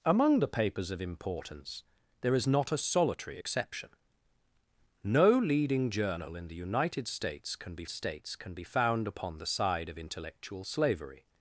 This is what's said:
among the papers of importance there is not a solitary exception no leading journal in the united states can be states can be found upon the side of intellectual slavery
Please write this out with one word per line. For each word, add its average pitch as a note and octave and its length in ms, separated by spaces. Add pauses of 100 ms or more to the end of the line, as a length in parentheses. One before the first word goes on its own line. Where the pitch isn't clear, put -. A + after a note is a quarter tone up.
among C4 340
the D3 80
papers G2 440
of F2+ 100
importance E2 800 (380)
there B2+ 140
is B2+ 120
not C#3 240
a D3+ 60
solitary - 600
exception - 540 (1120)
no D3 280
leading D3 580
journal F2+ 460
in E2+ 140
the E2 60
united A2+ 520
states - 480
can - 200
be E2 140
states - 460
can - 200
be F2 100
found A#2 440
upon F2+ 320
the D#2+ 80
side E2+ 420
of D#2+ 100
intellectual E2 680
slavery D2+ 640 (140)